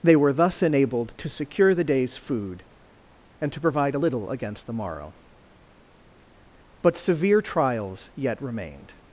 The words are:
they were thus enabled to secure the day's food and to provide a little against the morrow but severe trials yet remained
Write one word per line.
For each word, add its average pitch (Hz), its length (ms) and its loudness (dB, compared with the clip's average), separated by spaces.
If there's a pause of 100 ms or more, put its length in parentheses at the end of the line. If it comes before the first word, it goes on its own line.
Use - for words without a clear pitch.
they 170 120 8
were 143 180 4
thus 170 300 2
enabled 131 540 0
to - 120 -8
secure 190 460 2
the 170 80 -2
day's 135 340 0
food 98 460 -6 (760)
and 143 120 -4
to - 80 -10
provide 143 360 0
a 143 40 -2
little 127 340 -2
against 107 360 -8
the 120 60 -8
morrow 80 400 -8 (1700)
but 170 140 4
severe 196 440 2
trials 120 720 -2
yet 127 260 -4
remained 90 540 -10 (180)